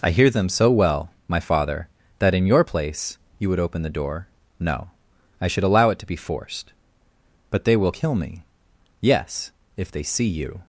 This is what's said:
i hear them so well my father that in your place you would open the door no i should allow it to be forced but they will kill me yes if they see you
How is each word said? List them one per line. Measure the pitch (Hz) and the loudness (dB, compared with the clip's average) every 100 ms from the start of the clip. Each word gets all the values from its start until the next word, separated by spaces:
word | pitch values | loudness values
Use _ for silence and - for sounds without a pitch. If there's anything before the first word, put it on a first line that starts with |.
i | 95 | 0
hear | 87 131 | 4 4
them | 113 92 | 4 -2
so | - 117 | 2 4
well | 117 87 73 78 _ - | 4 2 0 -6 _ -4
my | 85 | -4
father | - 78 73 73 82 _ _ _ | 0 0 0 -6 -10 _ _ _
that | 98 | 4
in | 92 92 | 4 6
your | 135 | 4
place | 170 82 73 78 - - _ _ | 2 -2 -4 -8 -12 -14 _ _
you | 98 | -2
would | 90 | 0
open | 85 82 | -2 -2
the | 80 | -4
door | 76 71 80 92 _ _ _ | -4 -6 -8 -12 _ _ _
no | 85 67 - _ _ _ _ _ | -4 -4 -8 _ _ _ _ _
i | 92 | -4
should | - | 0
allow | 95 107 117 | 2 4 4
it | 95 | 0
to | 95 | -8
be | |
forced | 85 - 71 53 - - _ _ _ _ _ _ _ _ | -10 -6 -8 -8 -14 -16 _ _ _ _ _ _ _ _
but | 104 | -2
they | 117 | 2
will | 113 92 | 2 2
kill | - 160 | -2 -4
me | 117 71 87 - _ _ _ _ _ | -2 -6 -12 -20 _ _ _ _ _
yes | 113 113 - - - _ _ - | 0 0 -2 -14 -14 _ _ -10
if | 92 | -8
they | 78 | -8
see | 73 - 117 | -8 -4 -2
you | 78 69 92 - | -2 -8 -10 -20